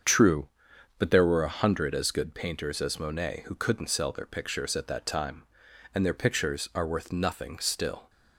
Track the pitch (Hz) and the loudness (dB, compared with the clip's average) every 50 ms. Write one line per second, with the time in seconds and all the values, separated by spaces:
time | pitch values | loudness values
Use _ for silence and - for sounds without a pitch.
0 | _ - - - 117 92 80 73 69 - _ _ _ _ - - - _ _ _ | _ 2 6 8 8 8 8 2 -4 -10 _ _ _ _ -20 -20 -20 _ _ _
1 | 101 87 - 95 90 85 85 82 78 78 - - - 107 95 82 78 69 69 67 | 2 6 8 8 8 8 4 4 2 0 0 2 2 2 4 2 0 -2 -2 -2
2 | 73 - - - 76 78 - - - 87 80 - 78 73 73 - 73 73 - - | -2 -2 -2 -2 -4 -4 -6 -8 -6 -6 -6 -4 -6 -6 -4 -2 -4 -4 -4 -4
3 | 80 76 78 80 85 78 - - - - - - - - 113 - 87 - - - | -6 -6 -4 -4 -4 -4 -4 -8 -8 -10 -6 -2 0 0 0 0 -2 -4 -2 -2
4 | 78 69 - - - - - 85 78 - - 73 67 - - - - - 67 57 | -2 -4 -4 -6 -10 -8 -8 -8 -6 -4 -6 -4 -4 -2 -4 -4 -4 -4 -8 -6
5 | - - - 78 73 69 - 82 - _ _ - - - - - - - - 98 | -4 -4 -4 -2 -4 -4 -8 -12 -20 _ _ -20 -20 -20 -20 -20 -20 -6 -2 0
6 | 95 90 80 - - - - - - 76 71 71 - - _ 90 85 80 82 80 | 2 2 0 0 -2 -2 -2 0 -2 -2 -4 -4 -8 -6 _ -4 -4 -2 -4 -6
7 | - - - 87 90 90 - - - - 80 - - - - - 87 67 50 - | -4 -4 -4 0 0 -2 -2 -4 -10 -12 -10 -6 -4 -4 -2 -2 -4 -4 -6 -8
8 | - _ _ _ _ _ _ | -16 _ _ _ _ _ _